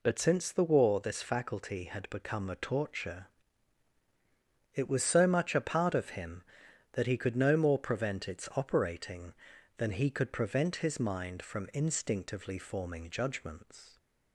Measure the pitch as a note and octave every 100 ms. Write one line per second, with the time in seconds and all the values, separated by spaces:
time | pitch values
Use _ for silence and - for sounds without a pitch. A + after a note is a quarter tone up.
0 | A#2 - - F3+ - - E3+ D3 A#2 G2+
1 | G#2+ - - B2 A#2+ G2+ - G2 F2 G2+
2 | - G#2 - G#2+ F#2+ F2+ - C#3 D3 -
3 | F#2 F2 F#2 _ _ _ _ _ _ _
4 | _ _ _ _ _ _ _ - B2+ C3
5 | - E3+ F3+ F3+ - D3 - D#3+ F3 C#3
6 | - - E2+ F2 - - - - _ -
7 | A#2+ B2 B2+ A#2 C3+ D#3+ D3+ C#3 - A2
8 | G#2+ G2 - F2+ - - C3+ D3+ F#2 E2+
9 | - F2+ F2 - - - _ - A2+ F#2+
10 | C#3 - B2+ - A2 C3 F3 - D#3+ -
11 | A2 F#2 F2+ F2+ - G#2+ F#2+ C#3 D#3 D3
12 | - G2+ - G2 - F#2+ - G2+ F2 E2+
13 | E2 - C3 - E2+ - - - - -
14 | _ _ _